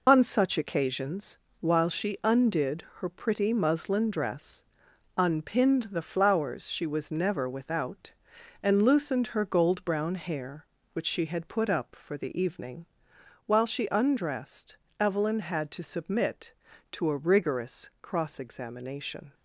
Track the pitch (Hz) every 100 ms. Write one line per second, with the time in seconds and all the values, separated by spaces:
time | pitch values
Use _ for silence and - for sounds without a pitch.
0 | - 269 240 - 190 - 147 151 135 135
1 | 135 190 - - _ _ 165 170 170 -
2 | 208 202 220 240 247 170 135 156 - -
3 | 180 - - 214 208 233 160 165 - 196
4 | 220 170 120 131 - - _ _ _ _
5 | _ - 180 156 - 240 262 269 214 185
6 | - 190 202 185 139 127 - - 160 151
7 | - 156 190 185 127 135 - 160 135 196
8 | - _ _ - - - 202 202 220 285
9 | 294 254 240 214 202 180 170 185 - 156
10 | 156 185 170 147 127 147 _ _ _ -
11 | - - 160 170 165 - 220 160 - -
12 | - 147 - - 185 - 123 143 170 _
13 | _ _ - _ - 214 226 - 226 208
14 | 269 269 165 127 - - - - _ _
15 | 208 196 208 220 165 170 156 - 165 170
16 | - 208 180 - - _ _ - _ -
17 | 165 143 160 202 165 127 120 - - _
18 | - 180 156 - 120 - 120 123 127 139
19 | - - 143 _